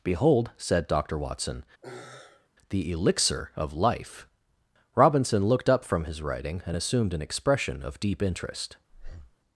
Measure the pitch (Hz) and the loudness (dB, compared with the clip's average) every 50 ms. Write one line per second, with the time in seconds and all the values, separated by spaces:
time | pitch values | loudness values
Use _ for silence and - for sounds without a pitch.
0 | _ 90 90 85 139 160 147 117 117 - - - - - 92 87 78 - 80 76 | _ -2 0 4 4 4 4 4 2 -2 -8 -12 -2 0 0 0 2 2 0 0
1 | - - 80 76 71 64 65 - - - 64 64 - _ - _ - - - - | 0 -2 -4 -4 -4 -6 -6 -6 -6 -8 -8 -8 -12 _ -20 _ -16 -16 -16 -14
2 | - - - - - - _ _ _ _ _ _ _ _ 98 98 80 85 85 80 | -16 -18 -20 -20 -20 -20 _ _ _ _ _ _ _ _ -2 -2 -2 -2 -2 0
3 | 92 139 - - - - 73 65 - - _ - 76 73 73 78 95 117 - - | 0 0 2 2 0 0 0 -4 -6 -10 _ -6 -6 -4 -2 0 2 2 2 0
4 | - - - - - _ _ _ _ _ _ _ _ _ _ _ _ _ _ 120 | -10 -14 -16 -20 -20 _ _ _ _ _ _ _ _ _ _ _ _ _ _ 6
5 | 131 165 151 139 127 - 120 101 98 104 127 123 - - 131 123 - - - 85 | 8 8 8 4 2 4 2 2 4 4 2 4 4 4 2 2 2 -2 -2 -2
6 | 80 80 80 80 76 71 64 64 67 76 82 95 - - 80 73 - - - 123 | -2 -4 -8 -6 -4 -4 -4 -4 -4 -6 -6 -6 -6 -4 -4 -4 -2 0 0 2
7 | 113 95 87 78 73 - - - _ 143 139 - - - 64 67 67 64 - - | 2 2 0 -2 -4 -6 -8 -2 _ 2 2 2 0 -6 -6 -6 -8 -8 -6 -4
8 | - 101 95 - 101 95 90 - - - - - - - - _ _ _ - - | -2 -2 0 0 0 -2 -2 -4 -6 -10 -8 -10 -12 -12 -14 _ _ _ -20 -12
9 | - - - - - - _ _ _ _ _ | -12 -12 -12 -12 -16 -20 _ _ _ _ _